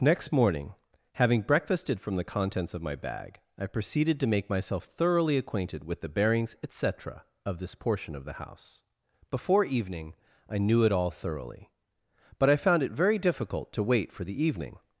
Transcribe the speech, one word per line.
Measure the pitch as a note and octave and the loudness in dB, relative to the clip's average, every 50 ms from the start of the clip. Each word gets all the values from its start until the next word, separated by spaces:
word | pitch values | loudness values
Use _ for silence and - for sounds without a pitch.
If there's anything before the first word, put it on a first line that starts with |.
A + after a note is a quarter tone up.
| B2+ | 4
Next | C#3+ F3 - - - | 4 2 2 0 0
morning, | D#3 C#3 A#2+ G2+ E2 C#2+ C#2+ - - _ _ _ _ _ _ _ _ | 2 4 4 4 2 0 -6 -8 -14 _ _ _ _ _ _ _ _
having | - B2+ A2+ A#2+ A2+ G2+ | 2 4 4 4 2 4
breakfasted | - C#3+ E3+ - - A2+ - - - A#2+ G2 | 2 2 2 2 0 -2 -2 0 -2 -4 -4
from | - G#2+ G2 | -2 -4 -2
the | F2+ F2 | -2 -2
contents | - - G#2+ G2 G2 - F#2+ F2 E2 - | -2 -2 -2 -2 0 0 -2 -4 -4 -6
of | E2+ | -6
my | E2 D#2 D2 | -4 -6 -6
bag, | C#2 - B1+ A1 G1+ G1+ G1+ - - _ _ _ | -4 -6 -8 -8 -8 -10 -14 -16 -20 _ _ _
I | - G2 | -8 -8
proceeded | F#2+ - A2+ G#2 - - D3 D#3 D#3 D#3 C#3 | -4 -4 -6 -6 -2 0 0 0 0 0 0
to | C#3 A2+ G#2+ | 0 2 2
make | G2+ - - | 0 0 0
myself | G#2 F#2+ - - - F2+ - | -2 -2 -2 -2 -4 -4 -4
thoroughly | _ _ - E3 F3 F3 E3+ E3 D#3 D3 | _ _ 0 2 2 4 2 2 2 0
acquainted | C3+ B2 - - G2+ F#2 - - D2 D#2 | 0 -2 -2 -2 -2 -2 -2 -6 -10 -6
with | D#2+ E2+ - | -6 -6 -6
the | - D#2 | -6 -4
bearings, | D#2+ G2+ G#2 A2 A2+ A#2 A#2 A#2 - _ - | 0 2 2 4 4 2 0 -2 -6 _ -14
et | - - | -12 -6
cetera, | - - A2 - - - - - D#2+ - _ _ _ _ | -2 -2 -2 -2 -4 -10 -12 -12 -12 -20 _ _ _ _
of | G2+ F2+ E2+ | -6 -4 -4
this | F#2 - - | -6 -8 -10
portion | _ - A#2+ G#2+ - - - D2+ | _ -2 -2 -2 -2 -2 -8 -10
of | C#2 C2+ | -8 -8
the | C#2+ - - | -10 -10 -10
house. | - - - - - - - _ _ _ _ _ _ _ _ _ - _ | -12 -12 -14 -18 -20 -20 -20 _ _ _ _ _ _ _ _ _ -10 _
Before | - B2+ - - F#3 G#3 G3 | -6 -6 0 2 2 2 4
evening, | D3 C3+ A#2+ G2+ F#2 F#2 E2 D#2 D#2 - _ _ _ _ _ _ - | 2 0 0 0 -2 -6 -8 -8 -10 -14 _ _ _ _ _ _ -4
I | G#2+ | 0
knew | G2+ G2+ G#2 A#2 A#2 A2+ | 0 4 4 4 6 6
it | G#2+ | 4
all | G2+ F2+ F2+ F2+ | 4 2 0 0
thoroughly. | - - - F2+ D#2 C#2+ B1+ A#1 G#1 G#1 G#2 _ _ _ _ _ _ _ _ _ _ _ _ _ - _ | -4 -4 -6 -6 -6 -6 -8 -10 -12 -16 -18 _ _ _ _ _ _ _ _ _ _ _ _ _ 0 _
But | C3+ C3 | 4 4
I | D3 | 4
found | D3 - F#3+ F3 D#3+ | 4 4 2 4 4
it | C#3+ G2 | 2 -2
very | A2 B2+ F3 G3+ A3 G3+ | 0 0 2 2 2 2
difficult | - A2 G#2+ - A2 - - D#2 - - - | 0 0 0 0 -4 -4 -4 -6 -6 -4 -2
to | - G2+ | -2 2
wait | A2 B2+ A2+ F2+ - | 4 4 2 2 -2
for | - - F2+ | -6 -8 -8
the | F2 G2 B2 D#3 | -6 -2 0 0
evening. | E3 A#2 F2+ D2+ A#1 - - _ _ _ _ | 0 0 -2 -6 -8 -10 -16 _ _ _ _